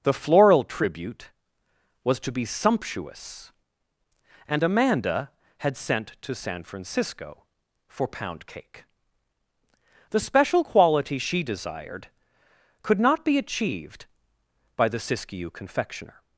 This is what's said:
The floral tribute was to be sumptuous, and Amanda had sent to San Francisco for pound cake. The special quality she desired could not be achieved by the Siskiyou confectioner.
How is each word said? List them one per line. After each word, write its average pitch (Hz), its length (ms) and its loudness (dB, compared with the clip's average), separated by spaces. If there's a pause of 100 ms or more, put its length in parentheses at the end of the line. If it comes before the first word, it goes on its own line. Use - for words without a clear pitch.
The 139 100 2
floral 175 500 6
tribute 90 640 -6 (720)
was 127 180 2
to 139 100 -6
be 120 140 -4
sumptuous, - 1040 -2 (960)
and 147 160 0
Amanda 160 680 0 (300)
had 143 180 -2
sent 110 460 -4
to 135 100 -8
San 90 300 -6
Francisco 95 800 -8 (440)
for - 200 -4
pound 87 400 -8
cake. - 380 -18 (1200)
The 214 100 0
special 294 440 4
quality 156 580 4
she 175 240 -2
desired 92 640 -8 (760)
could 202 200 2
not 269 240 2
be 285 120 2
achieved 131 680 -6 (720)
by 117 100 4
the 110 120 -2
Siskiyou 92 520 -6
confectioner. - 720 -10 (140)